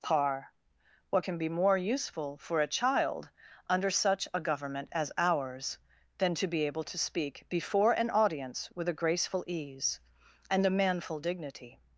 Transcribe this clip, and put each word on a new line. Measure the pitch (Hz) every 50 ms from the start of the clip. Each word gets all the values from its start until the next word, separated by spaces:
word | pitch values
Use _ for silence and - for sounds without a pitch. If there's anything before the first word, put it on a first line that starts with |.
| -
Par, | - 165 147 143 143 135 135 139 - _ _ _ _ _ _ _ _ _ _ _ _
What | - 185
can | - - 175
be | 165 165 160
more | 165 170 180 196 190
useful | 185 180 196 254 277 - - - 165 151 143 143
for | - - - 170 160
a | 151 147
child, | - - 240 254 277 233 156 135 - - 156 - _ _ - - - - _ -
under | 185 185 190 196
such | - - - 202 196 190 - -
a | - 180
government | 156 165 151 139 143 139 139 139 143 -
as | - 170 151 - -
ours, | - 175 180 170 147 135 131 127 131 135 - - - _ _ _ _ _ _ _ -
than | 190 180 170
to | - 196
be | 170 165 156 151
able | 147 143 160 156
to | - -
speak | 170 - - _ 175 151 143 - - - _
before | 175 170 - - - 196 202 226
an | 240 - 226 226
audience | - 214 220 196 165 143 135 127 123 - - -
with | _ 175 170
a | 175
graceful | 160 - 165 160 170 175 - - - 185 -
ease, | - 180 165 147 143 135 135 135 - - - _ _ _ _ _ - _ _ _ -
and | 196 190 190
a | 190
manful | 190 190 196 190 180 175 - - 160 151
dignity | 143 170 185 180 160 139 - - 127 117 - - _ _ _